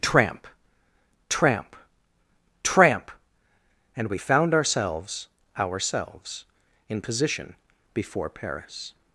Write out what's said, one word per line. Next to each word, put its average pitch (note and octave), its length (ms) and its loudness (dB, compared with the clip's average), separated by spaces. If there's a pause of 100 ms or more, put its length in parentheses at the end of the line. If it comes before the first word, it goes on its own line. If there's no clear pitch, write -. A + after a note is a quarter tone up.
Tramp, - 460 2 (800)
tramp, A#2+ 460 0 (880)
tramp! D#3 480 4 (840)
and A2+ 120 -4
we G2 80 -4
found D3 380 2
ourselves G2+ 760 -2 (300)
ourselves F#2+ 880 -4 (420)
in G#2+ 140 -4
position A#2+ 560 -4 (380)
before G2 340 -4
Paris. - 680 -12 (200)